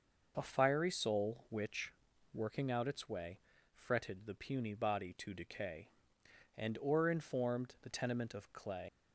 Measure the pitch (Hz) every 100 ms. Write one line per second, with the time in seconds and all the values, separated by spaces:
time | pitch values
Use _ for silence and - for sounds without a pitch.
0 | _ _ _ - - - 135 143 180 -
1 | 113 104 104 123 - 110 104 - - -
2 | _ _ - 117 110 - 139 120 127 143
3 | - 98 85 95 - - _ - - 120
4 | - 95 107 98 - 135 113 104 110 101
5 | 92 - - 92 87 - 98 80 104 -
6 | _ _ - - - - 110 110 139 156
7 | 165 170 - 131 123 123 127 - - -
8 | 123 120 117 104 - - 107 92 90 _
9 | _